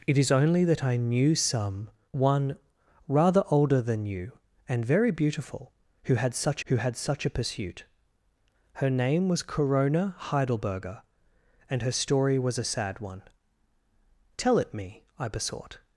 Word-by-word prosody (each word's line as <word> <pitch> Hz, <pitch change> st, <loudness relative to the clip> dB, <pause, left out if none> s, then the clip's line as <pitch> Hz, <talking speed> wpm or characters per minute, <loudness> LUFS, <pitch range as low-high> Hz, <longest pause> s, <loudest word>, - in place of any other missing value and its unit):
It 145 Hz, -2 st, +3 dB
is 140 Hz, -1 st, +4 dB
only 160 Hz, +7 st, +5 dB
that 160 Hz, -4 st, +2 dB
I 125 Hz, -2 st, +1 dB
knew 120 Hz, +6 st, +3 dB
some 105 Hz, -7 st, -1 dB, 0.2 s
one, 140 Hz, 0 st, +1 dB, 0.5 s
rather 180 Hz, +8 st, +5 dB
older 145 Hz, -3 st, +4 dB
than 115 Hz, -3 st, -3 dB
you, 95 Hz, -3 st, -9 dB, 0.3 s
and 120 Hz, -2 st, -2 dB
very 195 Hz, -, +4 dB
beautiful, 150 Hz, -4 st, -4 dB, 0.3 s
who 135 Hz, -, +3 dB
had 125 Hz, 0 st, -1 dB
such 145 Hz, +3 st, -1 dB
who 130 Hz, -, +2 dB
had 125 Hz, 0 st, -2 dB
such 145 Hz, +3 st, -3 dB
a 145 Hz, -, 0 dB
pursuit. 115 Hz, -8 st, -6 dB, 0.9 s
Her 135 Hz, -, 0 dB
name 135 Hz, +9 st, +1 dB
was 175 Hz, -2 st, +1 dB
Corona 145 Hz, +6 st, +1 dB
Heidelberger, 115 Hz, -9 st, -3 dB, 0.7 s
and 130 Hz, -3 st, -3 dB
her 130 Hz, -, -1 dB
story 135 Hz, +1 st, +2 dB
was 125 Hz, -2 st, -1 dB
a 120 Hz, -, -3 dB
sad 95 Hz, 0 st, -3 dB
one." 95 Hz, -1 st, -11 dB, 1.1 s
"Tell 250 Hz, -2 st, +3 dB
it -, -, -1 dB
me," 100 Hz, -2 st, -12 dB, 0.2 s
I -, -, -5 dB
besought. -, -, -7 dB
135 Hz, 150 wpm, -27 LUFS, 120-150 Hz, 1.1 s, only